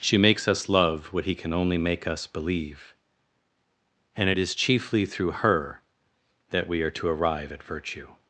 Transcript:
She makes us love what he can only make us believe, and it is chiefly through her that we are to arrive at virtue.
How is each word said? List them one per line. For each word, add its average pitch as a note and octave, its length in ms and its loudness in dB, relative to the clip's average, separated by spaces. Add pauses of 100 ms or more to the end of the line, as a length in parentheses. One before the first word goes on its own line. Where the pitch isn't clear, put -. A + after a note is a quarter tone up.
She - 160 2
makes G#2 300 6
us G2+ 200 0
love E2 460 2
what F2+ 120 -2
he F#2 100 -2
can E2 180 -6
only F2+ 240 2
make E2+ 300 -2
us D#2+ 180 -4
believe, D#2 720 -6 (1200)
and F#2+ 160 2
it F#2 100 2
is F2+ 160 -2
chiefly A#2 500 0
through F2 380 -4
her D#2+ 400 0 (680)
that F2 180 -2
we E2+ 140 0
are D#2 100 -2
to - 160 -4
arrive D#2 440 -2
at C#2+ 120 -14
virtue. - 540 -12 (140)